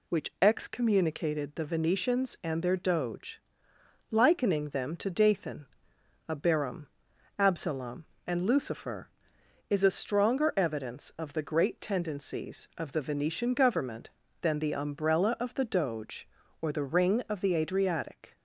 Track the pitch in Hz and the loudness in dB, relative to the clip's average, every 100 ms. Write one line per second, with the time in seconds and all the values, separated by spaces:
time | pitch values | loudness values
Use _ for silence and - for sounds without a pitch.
0 | _ 165 - _ 196 220 - - 233 202 | _ -4 -4 _ 4 4 -8 -2 2 4
1 | 170 - 156 151 147 156 147 160 160 196 | 2 0 -2 -2 -4 -4 -2 0 2 0
2 | - 247 262 - 165 160 180 185 185 170 | 0 0 -2 -4 -4 -2 0 0 2 0
3 | 123 - - - _ _ _ _ _ _ | 0 -6 -12 -18 _ _ _ _ _ _
4 | _ 220 254 349 226 151 147 139 127 165 | _ 4 4 4 2 0 0 -2 -4 -4
5 | 202 175 214 208 - 123 147 _ _ _ | -4 2 2 2 -6 -10 -14 _ _ _
6 | _ _ - 151 170 160 135 - 151 _ | _ _ -8 -2 2 2 0 -6 -14 _
7 | _ _ _ - 196 175 175 135 123 127 | _ _ _ 2 2 2 -4 -4 -6 -10
8 | - _ - 175 185 277 - 160 131 101 | -16 _ -4 -2 2 2 0 -6 -6 -8
9 | - _ _ _ _ _ _ 202 196 - | -10 _ _ _ _ _ _ 2 2 2
10 | - 208 208 262 302 - 170 147 131 127 | -2 2 2 2 0 2 0 -2 -6 -8
11 | - - 151 156 147 156 214 - - 196 | -12 -8 -4 -4 0 2 2 0 -2 -2
12 | 165 143 - 123 - - - - 156 156 | -2 -4 -6 -6 -6 -10 -14 -8 -4 -2
13 | 139 147 147 - 240 254 262 185 131 113 | -2 -2 -2 0 -2 4 2 2 -4 -8
14 | - _ _ _ 165 151 156 139 147 143 | -12 _ _ _ 0 0 -2 -2 -4 -2
15 | 156 160 202 - 247 - 247 185 139 113 | 2 4 2 0 -4 -2 0 0 0 -4
16 | 110 - - _ _ _ 160 147 139 165 | -8 -12 -16 _ _ _ -4 -2 0 2
17 | 180 220 - 202 196 170 160 190 190 160 | 4 2 -2 -2 0 0 0 0 0 0
18 | - - - _ | -4 -14 -20 _